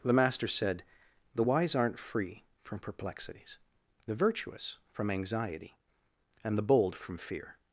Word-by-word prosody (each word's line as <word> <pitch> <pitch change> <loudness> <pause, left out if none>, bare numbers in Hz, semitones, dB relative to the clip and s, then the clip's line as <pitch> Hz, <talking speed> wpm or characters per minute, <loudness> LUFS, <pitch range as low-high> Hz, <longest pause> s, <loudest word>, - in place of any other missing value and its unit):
The 120 - +4
Master 130 -2 +5
said, 95 -4 +1 0.5
'The 115 - +4
wise 145 +7 +4
aren't 120 -5 +3
free - - -4 0.2
from - - -8
perplexities; - - -9 0.5
the 110 - -2
virtuous 220 - 0
from 105 -1 -2
anxiety; 95 -1 -3 0.7
and 110 -1 0
the 105 - +2
bold 105 -5 +6
from 90 - -9
fear.' - - -9
115 Hz, 140 wpm, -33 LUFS, 100-130 Hz, 0.7 s, bold